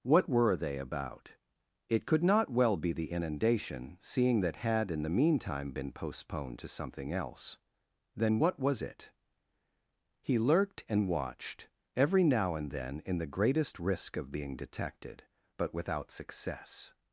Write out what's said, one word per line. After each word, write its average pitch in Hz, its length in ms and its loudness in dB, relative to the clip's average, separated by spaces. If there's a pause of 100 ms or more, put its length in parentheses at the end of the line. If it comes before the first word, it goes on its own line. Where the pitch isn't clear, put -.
What 147 240 6
were 117 300 4
they 71 220 -2
about? 67 540 -6 (540)
It 110 200 0
could 156 160 4
not 208 260 4
well 117 260 4
be 85 160 0
the 82 200 -4
inundation, 82 880 -2
seeing 123 420 2
that 85 160 0
had 110 320 0
in 76 140 0
the 78 60 0
meantime 92 640 2
been 67 200 -4
postponed 71 680 -6
to - 80 -10
something 69 460 -6
else. - 440 -6 (580)
Then 110 260 2
what 170 200 0
was 135 220 0
it? - 280 -10 (1120)
He 123 180 0
lurked 165 500 2
and 104 200 2
watched, 69 600 -4 (280)
every 175 260 4
now 107 320 4
and 76 160 -4
then 69 340 -4
in 92 140 0
the 82 80 -2
greatest 127 520 0
risk 87 360 -2
of 69 160 -6
being 69 240 -4
detected, 67 720 -8 (320)
but 85 180 -2
without 82 380 -4
success. - 800 -10 (200)